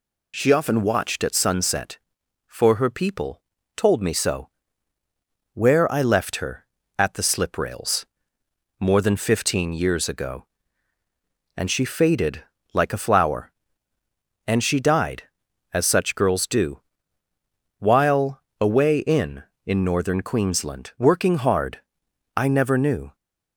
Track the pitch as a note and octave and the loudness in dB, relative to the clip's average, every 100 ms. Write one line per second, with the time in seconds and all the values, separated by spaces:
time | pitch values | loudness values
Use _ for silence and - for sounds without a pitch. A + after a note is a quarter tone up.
0 | _ _ _ - C3 C#3+ D3+ A2+ G2+ A2+ | _ _ _ -4 4 4 4 0 2 0
1 | - - - - G#2 F#2 F2+ C#2+ - - | -4 -4 -2 0 0 0 -2 -4 -8 -18
2 | _ _ _ _ _ - A2+ A2 B2+ - | _ _ _ _ _ 2 2 4 -2 -2
3 | F#3 - C2+ - _ _ _ - G#3 D3+ | -6 -4 -10 -10 _ _ _ 0 2 2
4 | F#2 D#2+ F#2 C2+ - _ _ _ _ _ | 0 -2 -2 -4 -10 _ _ _ _ _
5 | _ _ _ _ _ - A#2 D#3 F3 C#3+ | _ _ _ _ _ 0 2 4 2 0
6 | B2+ G2 - - C2+ B1 _ _ _ - | 2 2 0 -8 -8 -10 _ _ _ -2
7 | G2 - - - F2 - B1+ B1 - - | -2 0 -4 -2 -4 -4 -8 -8 -6 -6
8 | - _ _ _ _ _ _ _ F#2+ G2 | -8 _ _ _ _ _ _ _ 2 2
9 | G2+ G2+ - A2 - G2 E2+ E2 F2+ E2+ | 2 -2 0 -2 0 -4 -4 -2 -2 0
10 | - C#2+ C2+ B1+ _ _ _ _ _ _ | -4 -6 -8 -10 _ _ _ _ _ _
11 | _ _ _ _ _ - F#2 - B2+ - | _ _ _ _ _ -8 -6 -4 -4 0
12 | E3 D3+ D#2 C2+ _ _ _ F#2 E2+ G#2+ | 2 2 -2 -4 _ _ _ -2 0 -2
13 | - G2+ D#2+ B1 - _ _ _ _ _ | 2 4 4 -2 -10 _ _ _ _ _
14 | _ _ _ _ - A#2 - C#3+ D3 D#3 | _ _ _ _ -2 0 0 0 2 0
15 | D#2+ B1+ - _ _ _ _ F2+ - G2+ | -2 -6 -18 _ _ _ _ -2 2 2
16 | - - G2 F#2 - A#2+ D#2+ C#2 _ _ | 0 0 0 0 -2 0 -2 -4 _ _
17 | _ _ _ _ _ _ _ _ G#2 B2 | _ _ _ _ _ _ _ _ 2 4
18 | D3 C#3 C#3 C#3 _ _ G#2 A#2 D3 D3+ | 4 2 -2 -6 _ _ 0 2 2 0
19 | - D#3 D#2 C#2 - _ - G2 F#2 F2 | 0 0 -2 -8 -20 _ -4 0 2 0
20 | F2+ F#2 - B2 G2 F2 D2 C2+ - _ | 0 -2 -2 -2 0 -2 -6 -10 -16 _
21 | B2+ F3 F#3 E3+ B2 F2+ C2+ - _ _ | 2 4 0 0 0 0 -2 -8 _ _
22 | _ _ _ - C3+ C#3 C3 C3 C#3+ G2 | _ _ _ -2 0 0 2 0 0 -4
23 | C#2 _ _ _ _ | -8 _ _ _ _